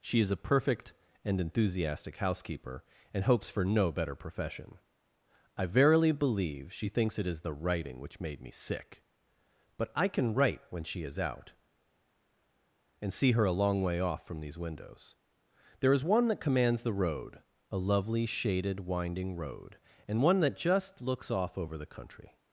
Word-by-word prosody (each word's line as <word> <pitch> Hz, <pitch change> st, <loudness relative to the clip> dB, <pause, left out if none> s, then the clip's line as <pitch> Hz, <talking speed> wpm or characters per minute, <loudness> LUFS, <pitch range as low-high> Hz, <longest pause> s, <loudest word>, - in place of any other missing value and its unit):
She 120 Hz, -, +1 dB
is 105 Hz, -3 st, +3 dB
a 100 Hz, -, +1 dB
perfect, 135 Hz, +7 st, +1 dB, 0.3 s
and 95 Hz, -1 st, 0 dB
enthusiastic 90 Hz, -3 st, -1 dB
housekeeper, 65 Hz, 0 st, -4 dB, 0.3 s
and 100 Hz, 0 st, -1 dB
hopes 120 Hz, -5 st, +4 dB
for 100 Hz, -, -1 dB
no 100 Hz, -2 st, +3 dB
better 80 Hz, -5 st, -3 dB
profession. -, -, -8 dB, 0.8 s
I 95 Hz, -, -1 dB
verily 155 Hz, -, +7 dB
believe 95 Hz, -, -1 dB
she 105 Hz, -1 st, -4 dB
thinks 110 Hz, 0 st, 0 dB
it 100 Hz, -, -1 dB
is 85 Hz, -3 st, -3 dB
the 80 Hz, -2 st, -4 dB
writing 80 Hz, -4 st, -3 dB
which 70 Hz, -, -12 dB
made 75 Hz, -5 st, -7 dB
me -, -, -13 dB
sick! -, -, -7 dB, 0.7 s
But -, -, -3 dB
I 185 Hz, -, +4 dB
can 125 Hz, -, 0 dB
write 140 Hz, +2 st, +3 dB
when 85 Hz, -2 st, -6 dB
she 85 Hz, +1 st, -5 dB
is 70 Hz, -2 st, -7 dB
out, -, -, -4 dB, 1.5 s
and 100 Hz, -2 st, -3 dB
see 130 Hz, +4 st, +4 dB
her 115 Hz, -1 st, +4 dB
a 95 Hz, -, +3 dB
long 100 Hz, +1 st, +2 dB
way 85 Hz, -2 st, 0 dB
off 90 Hz, -1 st, -2 dB
from 85 Hz, -3 st, -8 dB
these 75 Hz, 0 st, -10 dB
windows. 85 Hz, -3 st, -10 dB, 0.7 s
There 130 Hz, -, +6 dB
is 140 Hz, +1 st, +3 dB
one 230 Hz, +6 st, +5 dB
that 220 Hz, -, 0 dB
commands 125 Hz, -5 st, +3 dB
the 115 Hz, -, 0 dB
road, 90 Hz, -6 st, -3 dB, 0.3 s
a -, -, -3 dB
lovely, 100 Hz, +4 st, +1 dB
shaded, 100 Hz, -4 st, -1 dB
winding 90 Hz, 0 st, -3 dB
road, 75 Hz, -6 st, -9 dB, 0.3 s
and 110 Hz, +4 st, +1 dB
one 185 Hz, +5 st, +6 dB
that 145 Hz, -6 st, +3 dB
just 190 Hz, +1 st, +1 dB
looks 130 Hz, 0 st, -3 dB
off 95 Hz, 0 st, -2 dB
over 80 Hz, -4 st, -5 dB
the 75 Hz, -, -9 dB
country. -, -, -17 dB
100 Hz, 175 wpm, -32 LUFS, 85-120 Hz, 1.5 s, verily